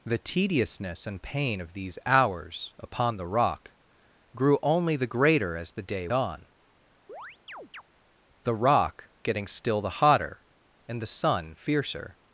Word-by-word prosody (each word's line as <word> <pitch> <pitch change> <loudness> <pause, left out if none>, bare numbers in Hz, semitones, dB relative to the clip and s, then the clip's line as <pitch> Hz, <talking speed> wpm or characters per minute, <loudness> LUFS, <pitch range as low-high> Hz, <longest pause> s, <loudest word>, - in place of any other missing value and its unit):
The 115 0 0
tediousness 115 - -1
and 100 -5 -9
pain 130 -8 -3
of 85 -1 -13
these 95 -2 -8
hours 100 -10 +2
upon 120 -3 -2
the 90 -2 -8
rock 115 +6 0 0.6
grew 140 +3 +5
only 160 +2 +2
the 130 -3 -1
greater 130 - +3
as 85 0 -6
the 110 - -10
day 95 -2 -6
on; - - -1 2.0
the 120 -2 0
rock 110 - +3 0.2
getting 105 -3 -2
still 105 +2 0
the 105 - -3
hotter 145 +10 +4 0.5
and 120 0 -6
the 110 - -6
sun 80 -6 0
fiercer. 145 - -3
115 Hz, 135 wpm, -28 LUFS, 95-140 Hz, 2.0 s, grew